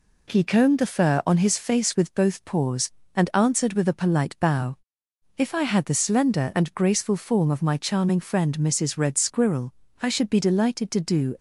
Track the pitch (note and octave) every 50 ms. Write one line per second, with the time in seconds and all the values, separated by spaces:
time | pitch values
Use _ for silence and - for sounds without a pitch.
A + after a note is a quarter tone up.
0 | _ _ _ _ _ - - G3+ E3+ - - A3 B3+ C4+ C#4+ C4+ B3+ - - -
1 | F3+ D#3 C#3+ - - - F3 E3+ F3+ G#3 - - - - A#3+ A#3+ A3 - - -
2 | F3 - _ - F#3+ G3 F#3 - _ - - E3+ C#3 B2+ B2+ B2+ - - - -
3 | - _ _ G3 F3+ - - G3 A3 B3+ B3 - - A3+ F#3+ G#3 F#3+ F3+ F3 -
4 | F3+ F#3 E3+ D3+ C#3 C3+ - _ - E3 D3 C3 B2+ B2 C#3 _ _ _ _ _
5 | _ _ _ _ _ _ _ - C4+ - - E4 D#4 A#3+ G#3 G3 D3 - D3 -
6 | - - G#3 B3 C#4 C4+ G#3+ D#3 C3 C3 - F3 F3 - _ - F#3+ F#3 G#3 -
7 | - - G#3 F3+ - - A#3+ G#3 E3 D3+ D3 C#3+ D#3 D#3 D3 D3 - - G3+ F#3+
8 | F#3+ F#3 F#3 F3+ - - - F#3+ E3+ D3+ C#3+ D#3 D3+ D#3 D3+ - D#3+ C#3+ - -
9 | D3+ C#3+ C#3 - - - - A#3+ A#3+ A3 E3 C3 B2 B2+ _ - - _ _ _
10 | - B3 - - C4 G#3 A3+ G#3 F#3 F#3 F#3 G3 A3 A#3+ A#3 - A3+ G3+ - G3+
11 | E3 - F3+ D#3 C3+ C3 - -